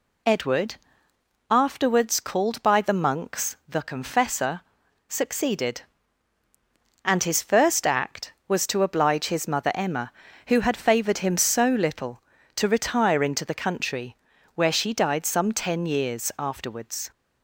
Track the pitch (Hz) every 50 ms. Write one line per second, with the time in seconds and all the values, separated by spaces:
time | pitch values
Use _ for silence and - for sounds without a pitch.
0 | _ _ _ _ _ 233 214 208 - 135 131 143 196 226 - _ _ _ _ _
1 | _ _ _ _ _ _ _ _ _ _ 220 247 277 277 - - 277 254 226 240
2 | 233 220 - - _ - - 185 196 226 233 - - 214 208 208 202 - 196 185
3 | 165 143 135 160 - - - - - - - _ _ - 143 160 - - 147 131
4 | 131 - - 247 254 - - - 131 131 160 175 _ _ _ _ _ _ _ _
5 | _ _ - - 123 _ - - 320 277 214 - 127 120 120 - - _ _ _
6 | _ _ _ _ _ _ _ _ _ _ _ _ _ _ _ _ _ _ _ _
7 | _ 180 190 180 - 170 165 - - - 196 220 294 339 - - - 151 135 127
8 | - - _ - - - _ _ _ - 196 180 - - - 196 196 185 - 160
9 | 151 151 147 151 - - 175 160 - - 151 143 - 147 - - 196 190 156 127
10 | 120 - _ - - - - - _ - 240 240 202 240 240 - - 240 220 226
11 | 214 208 202 - 196 190 180 170 - - - 240 240 254 254 220 175 151 - -
12 | 135 123 120 _ _ _ _ _ _ _ _ - - 202 214 226 - - - 240
13 | 226 196 165 143 143 143 143 - 156 - 160 - - 190 175 - - - - 127
14 | 120 123 - _ _ _ _ _ _ _ _ - 170 160 156 - - 208 233 -
15 | 196 147 143 156 - - - 175 180 214 220 - - 185 170 170 175 165 147 143
16 | 135 123 120 117 - - - - 143 139 131 - - 127 107 117 113 _ - -
17 | - - _ _ _ _ _ _